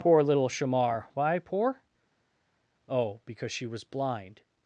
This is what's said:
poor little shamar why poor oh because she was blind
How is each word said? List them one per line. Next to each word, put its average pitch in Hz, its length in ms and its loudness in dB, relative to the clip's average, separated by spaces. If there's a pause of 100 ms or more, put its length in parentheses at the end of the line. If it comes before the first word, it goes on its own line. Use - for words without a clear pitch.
poor 160 220 6
little 143 260 4
shamar 123 540 -2 (100)
why 151 240 -2
poor 214 420 -2 (1080)
oh 113 380 -2
because 117 260 -10
she 123 140 -8
was 113 180 -10
blind 117 560 -8 (240)